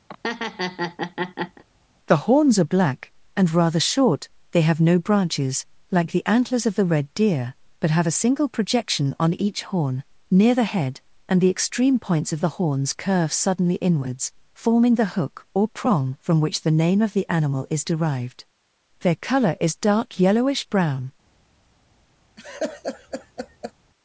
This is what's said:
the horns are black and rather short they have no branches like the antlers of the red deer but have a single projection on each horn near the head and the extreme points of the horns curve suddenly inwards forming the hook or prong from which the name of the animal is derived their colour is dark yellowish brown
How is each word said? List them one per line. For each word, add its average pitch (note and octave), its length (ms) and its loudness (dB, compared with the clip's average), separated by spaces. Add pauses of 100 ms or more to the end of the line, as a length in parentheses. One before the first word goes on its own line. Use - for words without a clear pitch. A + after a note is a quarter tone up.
(2000)
the D#3 200 2
horns C4 320 4
are E3+ 60 2
black E3+ 480 -2 (240)
and F3+ 160 2
rather E3+ 260 2
short G#3 500 0 (220)
they E3+ 120 2
have D#3 180 2
no E3+ 180 6
branches E3 680 -2 (220)
like F3 220 0
the F3 160 -2
antlers A#3+ 400 0
of G3+ 80 0
the G#3 100 0
red D3+ 300 0
deer C#3+ 400 0 (240)
but D#3+ 120 0
have E3+ 180 2
a D#3 100 -4
single C4+ 300 0
projection G3 720 -2
on E3 200 0
each - 260 -4
horn C#3 380 -4 (280)
near G#3 240 6
the A#3 100 2
head D3+ 380 -2 (280)
and F#3 120 2
the F#3 100 4
extreme B3+ 480 0
points D#3 340 -2
of D#3 80 -4
the F3 220 -2
horns C#3 320 0
curve F3+ 380 0
suddenly F3+ 480 0
inwards C3 520 -2 (220)
forming A#3 400 2
the G#3+ 260 0
hook - 340 -6
or G3+ 120 2
prong C3+ 540 -2
from D#3+ 200 2
which D#3 220 -2
the D#3 160 2
name F3+ 240 2
of G#3+ 120 -2
the F#3+ 140 -2
animal C#3+ 400 -2
is D#3 160 -4
derived D3+ 600 -4 (560)
their F3 160 2
colour A#3 440 0
is E3 140 0
dark G#3+ 460 -2
yellowish A#3 480 2
brown C3+ 440 -2 (3000)